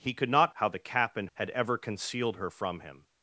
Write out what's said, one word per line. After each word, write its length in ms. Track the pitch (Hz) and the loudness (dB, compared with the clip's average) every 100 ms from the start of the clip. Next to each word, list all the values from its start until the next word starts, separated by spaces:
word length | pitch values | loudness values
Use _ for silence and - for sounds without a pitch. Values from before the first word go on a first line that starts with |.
He 140 | 135 | -4
could 160 | 120 127 | -2 4
not 240 | 143 165 | 6 6
how 160 | - 107 | 4 0
the 100 | 95 | 0
cap 380 | - 127 117 110 | -2 0 2 0
and 100 | 98 | -6
had 160 | - 101 | -4 -4
ever 300 | 127 117 120 | 0 0 0
concealed 560 | - 101 - 123 117 92 | -2 -6 -6 -2 -2 -2
her 160 | 92 | -8
from 300 | - 95 87 | -4 -4 -4
him. 260 | 80 69 _ _ | -10 -18 _ _